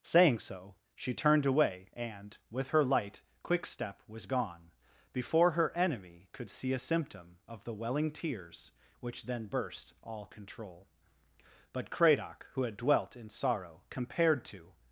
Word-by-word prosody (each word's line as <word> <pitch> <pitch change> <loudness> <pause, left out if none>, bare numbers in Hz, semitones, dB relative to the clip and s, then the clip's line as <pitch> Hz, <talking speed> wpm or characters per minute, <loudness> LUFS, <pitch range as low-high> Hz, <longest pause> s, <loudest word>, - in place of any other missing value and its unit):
Saying 165 -9 +7
so, 95 0 -8 0.2
she 125 - -3
turned 150 +2 +5
away, 115 -10 +3
and, 105 -4 -8
with 130 +3 -3
her 155 -1 +6
light, 125 -7 0 0.2
quick 175 0 +1
step, 110 -5 -5
was 110 +1 -9
gone, 90 -11 -3 0.4
before 160 +8 +4
her 165 +1 +1
enemy 95 - -1
could 120 -2 -9
see 130 +6 -1
a 130 - 0
symptom 125 - -2
of 115 -3 -12
the 115 - -5
welling 130 +8 -1
tears 95 - -6 0.3
which 120 +1 -6
then 120 -3 -4
burst - - -4
all 110 -2 -9
control. 100 -3 -13 0.8
But - - -5
Cradock, - - +4
who 130 - 0
had 115 -4 -3
dwelt 130 +3 +2
in 115 -3 -13
sorrow, 95 -9 -2
compared 150 +3 +2
to 90 -2 -10
120 Hz, 155 wpm, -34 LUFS, 100-140 Hz, 0.8 s, Saying